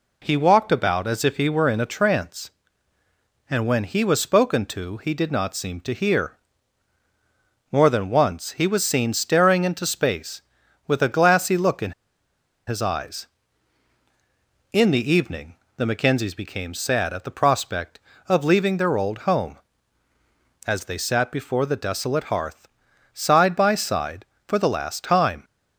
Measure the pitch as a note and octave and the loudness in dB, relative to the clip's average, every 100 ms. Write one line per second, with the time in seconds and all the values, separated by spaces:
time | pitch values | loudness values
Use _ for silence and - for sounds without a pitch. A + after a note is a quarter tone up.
0 | _ _ - D3 D#3+ G#3 G#3+ C#3+ G2 F2+ | _ _ -2 2 6 4 4 0 2 0
1 | G#2 A#2 C#3 - C#3+ D#3 D#3 A2 A#2+ - | -2 0 0 0 -2 0 0 0 -4 0
2 | G#3 D3 F2 - - _ _ _ _ _ | 0 0 -4 -14 -18 _ _ _ _ _
3 | _ _ _ _ _ C3 A2+ A#2+ G2+ G3+ | _ _ _ _ _ -2 0 0 0 -2
4 | A3 C#3+ - G3 B3 C3 G2 - F2 G#2+ | 0 0 4 2 4 0 -2 -8 -8 -8
5 | - D3+ D#3+ C3 G2 - F#2+ F2+ - B2 | -8 -4 -2 -2 -4 -6 -8 -8 -8 -4
6 | G3+ D#3 D#2 _ _ _ _ _ _ _ | 0 0 -2 _ _ _ _ _ _ _
7 | _ _ _ _ _ _ _ C3 D3+ A#2+ | _ _ _ _ _ _ _ 4 4 4
8 | F#2+ C3 C3 E2+ - - E3+ G#3 - C3 | 0 2 2 -2 -12 -4 -2 0 0 0
9 | A#2 A2+ - D#3+ F#3 F#3 F3+ E3+ - - | 0 -2 0 4 4 2 0 -4 -6 -2
10 | C#3 E2+ - - _ _ _ _ - C#3+ | -2 -2 -10 -18 _ _ _ _ -4 0
11 | C3+ D#3+ F3 F3+ - F3+ F#3 - G2+ - | 0 4 4 4 2 0 0 -2 -8 -8
12 | _ _ _ _ _ _ - A2 G#2+ D#2+ | _ _ _ _ _ _ -8 -4 -2 -2
13 | - - - _ _ _ _ _ _ _ | -6 -14 -16 _ _ _ _ _ _ _
14 | _ _ _ _ _ _ _ G3 A3+ C3 | _ _ _ _ _ _ _ 2 4 2
15 | A2+ F3 D3+ D#2+ D2 - _ - A#2 A2 | 2 0 0 -10 -12 -20 _ -4 -2 2
16 | C3 C3 G#2+ F#2 G2+ G2 F2 F2 - B2 | 2 2 -2 -8 -10 -10 -8 -8 -2 0
17 | F2+ F#2+ - - C#3+ B2+ - F2+ E2+ - | 0 -4 -10 0 2 2 -2 -6 -8 -16
18 | _ - - F3+ D3 G3 G3 F#3+ F#3 A#2 | _ -20 -2 0 4 4 2 0 0 0
19 | G2 G#2+ - E3 E2 C#2 _ _ _ _ | -2 -2 -2 0 -2 -10 _ _ _ _
20 | _ _ _ _ _ _ - G#2 - F2 | _ _ _ _ _ _ -4 -4 -4 -8
21 | - A#2+ B2+ C#3+ - B2+ C#3 C#3 G2 F#2+ | -2 0 0 -6 -4 -4 -2 -4 -4 -4
22 | B2+ D3 - G2 D#2+ - _ _ _ _ | -4 -4 -2 -4 -4 -10 _ _ _ _
23 | _ - - D3+ F#3 F3 G3 G#3+ - F#2 | _ -6 4 6 6 2 0 0 -2 -4
24 | D2 F2 _ _ - G#3 E3+ F2 C#2+ - | -4 -10 _ _ -4 0 0 -2 -6 -10
25 | - F#3 D3+ D3 _ _ _ | 0 2 2 -4 _ _ _